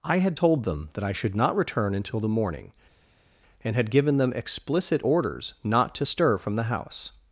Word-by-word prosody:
I 165 - +2
had 185 -2 +2
told 160 -3 +3
them 75 -6 -5
that 105 - -7
I 100 - -1
should 100 +1 -3
not 125 - +2
return 115 - 0
until 100 +2 -4
the 110 - -1
morning, 105 -10 -2 0.9
and 115 -1 -3
had 120 -3 +1
given 140 +3 +4
them 130 -2 +2
explicit 155 +7 -1
orders 165 +5 0
not - - +2
to - - -1
stir - - +3
from 105 - -5
the 115 +1 -2
house. - - -6
115 Hz, 195 wpm, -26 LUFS, 105-150 Hz, 0.9 s, given